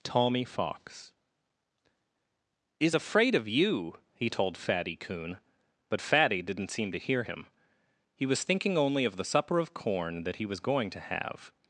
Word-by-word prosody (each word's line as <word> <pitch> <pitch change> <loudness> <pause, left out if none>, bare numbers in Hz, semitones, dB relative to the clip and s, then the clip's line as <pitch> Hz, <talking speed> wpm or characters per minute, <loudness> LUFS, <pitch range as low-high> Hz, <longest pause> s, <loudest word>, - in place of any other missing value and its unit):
"Tommy 125 0 +2
Fox - - -7 1.7
is 160 +1 +4
afraid 215 +9 +5
of 110 - 0
you!" 105 - +2 0.2
he 115 - -1
told 95 -6 -1
Fatty 85 - -2
Coon. 85 -1 -8 0.5
But - - -1
Fatty 90 - +5
didn't 100 +1 -6
seem 105 -5 -3
to - - -3
hear 125 -3 0
him. 110 - -9 0.7
He 135 - -1
was 135 -1 +1
thinking 190 -1 +2
only 140 -3 +3
of - - -2
the - - -4
supper 170 +4 +2
of 170 0 -4
corn 85 -3 -3
that 90 - -5
he 110 - -3
was 100 -3 -6
going 130 -2 0
to - - -11
have. - - -6
120 Hz, 165 wpm, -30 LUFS, 95-150 Hz, 1.7 s, afraid